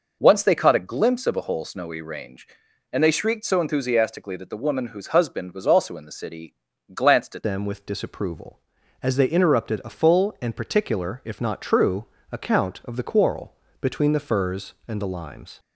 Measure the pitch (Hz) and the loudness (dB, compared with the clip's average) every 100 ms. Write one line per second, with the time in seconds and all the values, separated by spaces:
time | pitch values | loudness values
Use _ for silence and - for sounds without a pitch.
0 | _ _ 139 208 - 170 156 120 87 120 | _ _ 6 6 2 4 4 2 -2 0
1 | 226 247 - 95 - 82 78 95 85 80 | 0 0 -2 -2 -4 -4 -6 -10 -8 -8
2 | 80 76 62 65 - _ _ _ _ 131 | -8 -10 -12 -20 -20 _ _ _ _ 2
3 | 156 151 214 226 - 185 156 147 123 117 | 2 2 -2 -4 -2 0 0 -2 2 2
4 | 110 - 101 92 92 107 139 135 120 104 | 2 -2 -10 -10 -8 -4 -2 -2 -4 -10
5 | - 165 160 - 90 92 110 175 - 82 | 2 2 2 -4 -8 -4 2 2 2 -12
6 | 76 - 85 82 82 _ _ _ _ 95 | -12 -12 -10 -10 -14 _ _ _ _ 0
7 | 135 131 - - 104 98 101 101 - 101 | 4 4 2 -6 -4 -2 -2 -6 -6 -8
8 | - - 98 80 - - _ _ _ _ | -8 -4 -4 -4 -12 -18 _ _ _ _
9 | 131 131 131 170 180 123 - 107 107 - | -2 2 4 4 4 4 2 -6 -6 2
10 | 160 180 202 - 120 - - 208 - 101 | 4 4 2 -2 -6 -6 -2 -2 0 -2
11 | 87 120 - - 117 - - 254 127 95 | -2 -6 -10 -4 -4 -4 0 2 2 0
12 | - _ _ 120 - 208 95 - - 120 | -8 _ _ -12 0 0 0 -6 -8 -6
13 | - 214 156 76 - _ _ _ 131 - | 0 2 2 0 -10 _ _ _ -6 0
14 | 147 151 - 104 92 95 - _ - 107 | 0 0 0 -2 0 -4 -10 _ -8 -6
15 | 98 90 78 57 - - _ | -4 -6 -8 -12 -18 -20 _